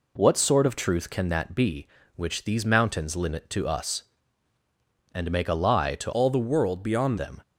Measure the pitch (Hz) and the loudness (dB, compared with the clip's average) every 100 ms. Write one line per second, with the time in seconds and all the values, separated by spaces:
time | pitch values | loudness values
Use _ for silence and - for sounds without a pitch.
0 | _ - 107 - - 139 139 - - 87 | _ 4 4 4 2 4 4 0 0 0
1 | - - 90 82 - 90 123 71 - _ | -2 -4 0 -2 -2 0 0 -2 -14 _
2 | _ - 85 - - 113 107 113 117 92 | _ -8 -6 -6 -4 -2 4 4 4 -2
3 | 78 87 87 78 _ 104 78 78 - - | -4 -4 -4 -4 _ -4 -2 -4 -4 -8
4 | _ _ _ _ _ _ _ _ _ _ | _ _ _ _ _ _ _ _ _ _
5 | _ 87 87 87 87 80 92 113 71 69 | _ -6 -2 -2 0 2 2 2 0 -4
6 | - 117 131 131 117 151 101 92 110 110 | -4 0 0 0 0 0 0 -2 -2 0
7 | 135 104 71 67 _ | 0 -2 -6 -12 _